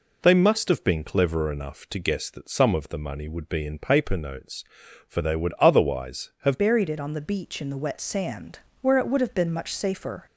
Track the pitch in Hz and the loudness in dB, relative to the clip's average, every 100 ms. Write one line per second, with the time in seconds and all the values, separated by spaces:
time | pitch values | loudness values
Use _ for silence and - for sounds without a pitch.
0 | _ _ 175 180 190 220 - 175 - 82 | _ _ 6 8 6 4 0 2 2 0
1 | 76 95 87 80 78 73 71 - - 95 | 0 2 2 2 -2 -2 -8 -12 -10 -4
2 | 87 73 - - - - 127 82 - 78 | -2 -2 -4 -12 -8 2 2 2 -2 -8
3 | 73 71 76 82 76 82 76 78 - 143 | -6 -6 -6 -8 -4 -4 -4 -8 0 0
4 | - 92 71 65 - - - - - - | 2 -2 -2 -10 -12 -16 -16 -20 -20 -20
5 | _ - 78 80 85 - 160 143 73 64 | _ -4 -2 0 -2 4 6 6 2 -2
6 | 64 62 - _ 139 131 208 233 165 151 | -8 -12 -14 _ -2 0 0 2 0 -4
7 | 143 151 147 202 - - 139 139 147 - | -6 -6 -6 -6 -6 -8 -6 -4 -6 -6
8 | - 196 175 107 80 - _ _ 262 269 | -6 -4 -4 -8 -12 -18 _ _ 2 2
9 | 240 262 254 - 170 165 - - 196 196 | 2 0 0 0 0 -2 -6 -4 -2 -2
10 | 131 107 - | -6 -10 -12